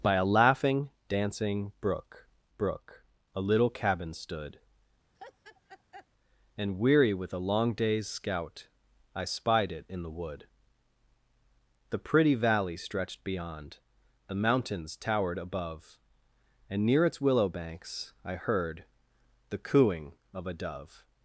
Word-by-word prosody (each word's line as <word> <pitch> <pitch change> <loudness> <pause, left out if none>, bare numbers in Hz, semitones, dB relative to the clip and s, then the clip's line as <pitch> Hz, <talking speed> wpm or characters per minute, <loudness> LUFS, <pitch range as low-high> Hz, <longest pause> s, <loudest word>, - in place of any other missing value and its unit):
By 100 -2 +4
a 95 0 +3
laughing, 130 +7 +5 0.2
dancing 100 0 -2
brook - - -4 0.3
brook - - -5 0.3
A 95 - -3
little 110 +5 +4
cabin 90 -5 -1
stood, 75 -3 -10 2.0
And 100 -2 -3
weary 130 -1 +6
with 95 -1 -6
a 90 - -4
long 105 +5 +1
day's 110 -1 0
scout, 90 -7 -6 0.4
I - - -5
spied 110 -5 +2
it 80 - -11
in 90 -2 -8
the 80 - -9
wood. 80 -4 -10 1.4
The - - -2
pretty 150 -3 +5
valley 105 -7 +2
stretched 95 0 -6
beyond, 85 -6 -7 0.5
The 95 - -5
mountains 105 -7 0
towered 100 -5 -1
above, 85 -4 -8 0.7
And 100 +2 0
near 145 +8 +6
its 165 - 0
willow 130 -7 +4
banks 85 -2 -9
I 90 0 -6
heard 85 -2 -2 0.6
The - - -6
cooing 95 - +3 0.2
of 95 0 -10
a 90 - -4
dove. 80 - -10
100 Hz, 125 wpm, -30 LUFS, 85-110 Hz, 2.0 s, weary